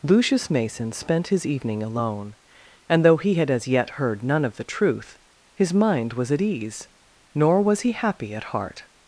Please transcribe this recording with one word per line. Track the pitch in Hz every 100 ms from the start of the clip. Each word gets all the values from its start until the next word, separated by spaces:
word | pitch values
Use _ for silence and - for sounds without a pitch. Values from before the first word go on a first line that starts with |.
Lucius | 143 208 240 262 -
Mason | 143 113 - 113
spent | - - 165 175
his | 190
evening | - 139 117 107
alone; | 110 117 117 104 101 107 _ - - - -
and | 170
though | 165 160
he | 196
had | 170 143
as | 127 127
yet | 127 117
heard | - 131 101
none | 123 151
of | 135 -
the |
truth, | - - 196 107 - - _ _ _
his | - 185
mind | 190 214 151 113
was | 117 123
at | 147
ease, | 208 147 110 - - _ _ _ _
nor | 147 151 185
was | 208 208
he | 247
happy | 220 220 - 104
at | 107
heart. | - 113 98 - - _